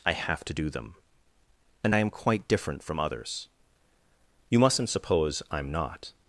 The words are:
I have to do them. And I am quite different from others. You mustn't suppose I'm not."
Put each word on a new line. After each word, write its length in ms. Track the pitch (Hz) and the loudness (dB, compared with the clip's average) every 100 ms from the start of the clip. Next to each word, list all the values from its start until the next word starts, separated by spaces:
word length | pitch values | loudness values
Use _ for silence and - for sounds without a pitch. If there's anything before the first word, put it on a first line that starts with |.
I 80 | 95 | 0
have 300 | - - 82 | -2 -2 -4
to 80 | - | -4
do 160 | 76 76 | -4 -4
them. 260 | 65 57 - _ _ _ _ _ _ _ _ | -4 -12 -18 _ _ _ _ _ _ _ _
And 120 | 110 | 2
I 40 | 107 | 2
am 120 | 104 | 2
quite 380 | - - 110 - | 0 0 0 2
different 360 | 107 - 69 | 0 0 -8
from 160 | - 80 | -6 -2
others. 480 | 76 60 - - - _ _ _ _ _ _ _ _ _ _ | -2 -4 -8 -12 -12 _ _ _ _ _ _ _ _ _ _
You 100 | 120 | 6
mustn't 300 | 131 - 120 | 6 4 -2
suppose 520 | - - 85 78 73 - | -4 2 2 2 -2 -4
I'm 200 | 73 71 | -4 -2
not." 420 | 80 71 - - _ | -2 -4 -6 -18 _